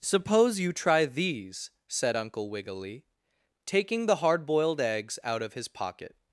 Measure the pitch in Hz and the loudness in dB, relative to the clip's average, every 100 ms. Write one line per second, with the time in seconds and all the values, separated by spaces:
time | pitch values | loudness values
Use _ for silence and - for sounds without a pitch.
0 | - 196 196 220 240 202 180 170 175 160 | 2 0 4 4 4 2 -2 0 4 4
1 | 147 127 185 127 95 95 - _ _ - | 4 0 -2 -2 -8 -14 -14 _ _ -2
2 | 123 117 110 110 104 104 98 95 95 117 | 0 0 -4 -6 -6 -6 -8 -10 -12 -14
3 | _ _ _ _ _ _ - 196 202 226 | _ _ _ _ _ _ 0 0 0 -2
4 | 226 185 170 170 147 156 156 151 117 110 | 2 4 4 2 2 2 2 2 0 0
5 | 110 - 117 113 110 123 113 - 95 - | -4 -8 -4 -4 -4 -8 -12 -6 -8 -6
6 | 87 _ _ | -16 _ _